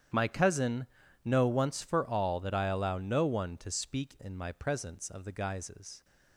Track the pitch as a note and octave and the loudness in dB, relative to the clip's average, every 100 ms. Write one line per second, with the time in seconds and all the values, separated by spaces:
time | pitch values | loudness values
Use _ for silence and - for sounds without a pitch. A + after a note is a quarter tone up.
0 | _ A2+ A2+ - F#3+ D3+ B2+ A#2+ B2+ - | _ 0 0 4 4 4 0 0 -6 -14
1 | - - A#2 C3 B2 B2 C#3 - - E3 | -20 -8 2 4 6 4 0 -2 0 0
2 | - A2+ F#2+ F2 F#2+ G2 G2 F#2+ G2 F#2 | 2 2 2 0 0 2 2 2 0 0
3 | F#2+ B2+ D#3+ A2+ F2+ F2 G2+ - - C3 | 0 2 2 0 -2 -6 -6 -6 -4 -6
4 | C#3 - G2 F#2 F2 E2+ - C#3+ F2 E2+ | -6 -10 -10 -6 -6 -4 -4 -2 -4 -10
5 | - F#2+ F#2+ F#2 G2 F#2+ F2 - G2 - | -10 -10 -10 -4 -4 -4 -8 -14 -16 -18
6 | _ _ _ | _ _ _